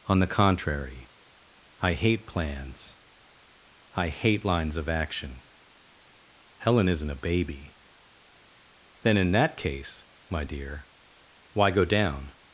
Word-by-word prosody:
"On 95 -1 +4
the 95 - +4
contrary" 75 -11 +1 0.7
"I 90 -1 +3
hate 115 +4 +1
plans. 70 - -7 1.0
I 90 -2 0
hate 105 +8 +1
lines 85 -4 0
of 80 0 -4
action. 80 -5 -3 1.2
Helen 115 -5 +4
isn't 75 -4 -1
a - - -7
baby." 75 -2 -4 1.3
"Then 110 -2 +5
in 90 -3 +3
that - - +4
case, 70 0 -6 0.2
my - - -4
dear, 70 0 -10 0.7
why 100 -1 +5
go 100 - +4
down?" 75 -10 0
85 Hz, 115 wpm, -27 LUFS, 70-95 Hz, 1.3 s, Then